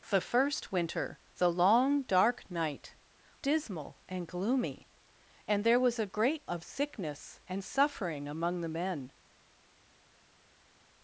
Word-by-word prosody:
The 195 - +4
first 265 +9 +1
winter, 175 -3 -2 0.2
the 180 -1 +4
long, 235 +11 +5
dark 220 0 +2
night, 165 -4 -3 0.5
dismal 275 - -2
and 180 -2 -5
gloomy, 220 +9 -1 0.6
and 205 0 +2
there 235 +2 +6
was 245 -2 +3
a 220 - +1
great 245 +10 0
of 175 -1 -4
sickness 195 - -5
and 190 +1 -4
suffering 190 - 0
among 170 +4 -2
the 165 - -3
men. 160 -5 -4
190 Hz, 120 wpm, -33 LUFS, 170-245 Hz, 0.6 s, there